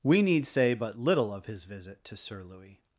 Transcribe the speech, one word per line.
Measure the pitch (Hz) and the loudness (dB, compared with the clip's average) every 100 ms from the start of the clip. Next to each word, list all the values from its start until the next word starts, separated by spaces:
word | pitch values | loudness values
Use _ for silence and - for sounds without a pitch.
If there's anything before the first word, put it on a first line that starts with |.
We | 131 190 | 6 4
need | 196 165 139 | 6 2 2
say | 139 123 | 2 2
but | 117 110 107 | 2 -4 -2
little | 131 175 110 | 0 2 0
of | 101 | -4
his | - 104 | -10 -12
visit | 85 101 90 98 - | -12 -14 -16 -18 -14
to | 110 | -12
Sir | - 101 | -12 -12
Louis. | 90 92 95 98 _ | -16 -20 -20 -20 _